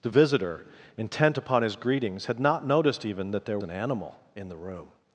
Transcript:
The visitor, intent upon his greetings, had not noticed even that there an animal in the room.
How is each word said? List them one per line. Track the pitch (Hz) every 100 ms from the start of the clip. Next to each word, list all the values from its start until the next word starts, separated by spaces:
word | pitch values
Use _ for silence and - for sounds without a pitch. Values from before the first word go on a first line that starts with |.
The | 120
visitor, | 117 151 135 92 80 - - - -
intent | 110 - 151 143
upon | - 127
his | 113 98
greetings, | 123 135 113 95 -
had | 117
not | 143 160 143
noticed | 147 151 120
even | 110 95 95
that | 101 -
there | 104
an | 95
animal | 90 120 120 78 - _ 104
in | 95
the | 85
room. | 90 90 71 _ _